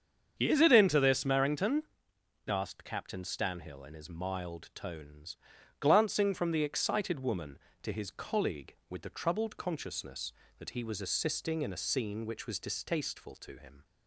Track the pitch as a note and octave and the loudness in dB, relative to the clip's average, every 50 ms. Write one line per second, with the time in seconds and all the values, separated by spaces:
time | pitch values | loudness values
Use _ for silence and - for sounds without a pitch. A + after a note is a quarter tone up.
0 | _ _ _ _ _ _ _ - A#2 E3 D4 C4+ D#4 D#4+ C4+ A3 G3+ F3 C#3+ D3 | _ _ _ _ _ _ _ -2 2 2 6 6 8 10 10 10 10 8 6 6
1 | C3+ C3+ C3+ - - C3+ C3+ C3+ C3+ C#3+ D3+ - F#3 A3+ C#4 D#4 - _ _ _ | 6 6 4 4 2 2 4 4 4 2 2 0 0 2 2 0 -2 _ _ _
2 | _ _ _ _ _ _ _ _ _ A2+ G#2 F#2+ G2 - - - - - A2+ G2+ | _ _ _ _ _ _ _ _ _ 0 0 0 0 -2 -8 -16 -10 -6 -6 -6
3 | - - - F#2 F2+ - - - G#2+ F#2 F2+ F2 D#2 D#2 C#2+ C#2 C#2 C#2+ D2+ D#2 | -6 -6 -8 -6 -6 -6 -4 -2 -2 -2 -2 -4 -8 -10 -12 -12 -12 -12 -12 -12
4 | D2+ - E2+ E2 F2+ F#2+ F#2+ F#2 F2+ F2 E2+ E2 D2+ - _ - - F#2 E2+ D#2 | -10 -10 -6 -4 -2 -2 -2 -2 -4 -4 -8 -10 -12 -14 _ -8 -6 -6 -6 -6
5 | D2 D2 D2 D2 D2 - - _ _ - - - - - _ _ D3 C#3+ E3+ G#3 | -10 -12 -16 -16 -16 -16 -16 _ _ -20 -20 -20 -20 -20 _ _ 4 6 6 6
6 | A3+ G3+ - - G3+ G3+ F#3+ - F3+ E3+ E3 D#3 D3+ D3 - - - - G3+ G#3+ | 6 2 0 2 2 2 2 0 0 0 2 0 0 -2 -2 -4 -2 0 0 0
7 | G3 - E3+ C3+ C3 B2+ G#2 F2 D#2 D2 C#2 - _ - _ _ - A2 F#2+ A2 | 0 0 -4 -2 0 0 0 0 -4 -6 -10 -14 _ -20 _ _ -6 -4 -4 -4
8 | G#2 - _ - - - - G#3+ F3+ A2 E2 D2 C2+ - - _ _ _ - - | -6 -6 _ -12 -6 0 0 2 2 2 0 -4 -10 -14 -20 _ _ _ -8 -8
9 | - F#2+ _ - - E3+ F3 G#3 A3+ A3 - - - F3+ E3 - - F2 - - | -8 -8 _ 0 0 0 2 2 -2 -4 -4 -6 -4 -4 -4 -2 -4 -6 -8 -8
10 | - C#2+ C2 - - - _ _ - - _ _ - - - A#2+ A#2+ A2+ G#2+ F#2+ | -10 -8 -10 -8 -10 -10 _ _ -20 -20 _ _ -12 -6 -6 -4 -2 -2 -2 -2
11 | G2+ - - - - D#3+ - - - E3 D#3+ D#3+ D3 G#2+ F2+ - - - - C#3 | -2 -2 -2 0 0 -2 -2 -2 -4 -2 -2 0 0 -2 -2 -4 -4 -2 -2 0
12 | A2+ G#2 G2+ A2 A2+ G#2+ A2+ - - - G2+ - - G#2 - - - - E3+ D#3+ | 0 -2 -2 -4 -4 -4 -6 -6 -6 -6 -6 -6 -6 -6 -6 -6 -4 -2 -2 -2
13 | C#3 - - - - C#2+ C2 - - - C#2 C2 C2+ C#2 C#2+ C#2 C#2+ _ _ _ | -2 -4 -8 -8 -12 -14 -14 -12 -12 -14 -14 -14 -14 -18 -20 -20 -20 _ _ _
14 | _ | _